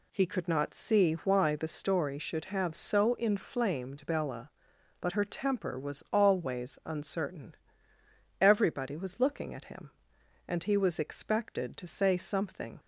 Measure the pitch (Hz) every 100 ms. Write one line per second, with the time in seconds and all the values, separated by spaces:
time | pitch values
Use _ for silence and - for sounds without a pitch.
0 | _ - 185 185 170 160 151 - - 220
1 | 175 160 190 196 160 151 156 - - 190
2 | 143 143 - 160 - 196 180 - - 208
3 | 214 240 233 202 - 240 226 139 127 139
4 | - 160 151 117 - _ _ _ _ _
5 | 180 180 202 - 269 254 139 127 143 143
6 | - 208 202 190 151 127 127 - - 151
7 | 143 - 147 170 123 - _ _ _ _
8 | _ _ _ _ 196 208 196 - 135 151
9 | 185 - 269 - 135 127 - - 139 _
10 | _ _ _ _ - 170 208 202 190 160
11 | 151 - - 220 220 - 127 143 175 -
12 | 196 180 - 196 202 - - -